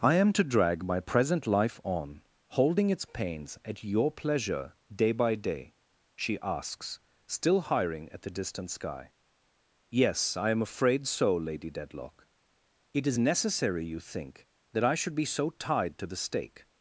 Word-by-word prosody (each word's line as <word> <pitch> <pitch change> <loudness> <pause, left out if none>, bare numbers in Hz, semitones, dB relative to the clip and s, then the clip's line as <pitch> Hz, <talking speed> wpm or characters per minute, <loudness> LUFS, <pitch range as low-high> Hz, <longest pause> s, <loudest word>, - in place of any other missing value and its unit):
"I 160 - +7
am 200 +3 +6
to 200 - +5
drag 95 - +3
my 90 0 0
present 130 - +2
life 105 +1 +2
on, 75 -6 -4 0.3
holding 175 +10 +4
its 190 - 0
pains 85 -10 -6
at - - -8
your 110 +8 +2
pleasure, 125 - -2 0.2
day 110 +2 +4
by 115 -1 +2
day?" 105 - -5 0.4
she - - -2
asks, - - -5 0.3
still 180 +3 +3
hiring 80 - -1
at - - -14
the - - -7
distant 95 -1 -6
sky. - - -7 0.8
"Yes, - - +3
I 110 +1 +1
am 110 0 +2
afraid 130 +5 +2
so, - - +3
Lady 80 -1 -4
Dedlock." 75 - -11 0.6
"It 140 0 +1
is 120 -3 +1
necessary, 120 - +2
you 80 0 -6
think, 65 -4 -11 0.3
that 110 - +1
I 125 - +6
should 165 +1 -1
be 155 0 +1
so 145 +2 0
tied 165 - -1
to - - -7
the - - -9
stake?" - - -4
115 Hz, 165 wpm, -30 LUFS, 90-150 Hz, 0.8 s, I